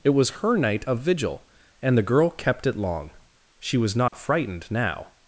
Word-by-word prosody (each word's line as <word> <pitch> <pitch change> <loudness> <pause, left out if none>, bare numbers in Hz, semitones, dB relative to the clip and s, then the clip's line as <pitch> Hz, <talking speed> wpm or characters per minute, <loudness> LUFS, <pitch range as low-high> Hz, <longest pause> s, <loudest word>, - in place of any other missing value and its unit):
It 140 - +5
was 135 -2 +3
her 230 +3 +3
night 110 - +1
of 130 -3 -1
vigil 180 +5 -1 0.4
and 130 -2 +3
the 115 - +5
girl 145 +10 +4
kept 130 -4 -2
it 130 - +1
long. 85 -7 -5 0.5
She - - -1
was 110 -4 +1
not 125 0 +1
frightened 95 - -2
now. - - -3
125 Hz, 195 wpm, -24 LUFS, 105-140 Hz, 0.5 s, It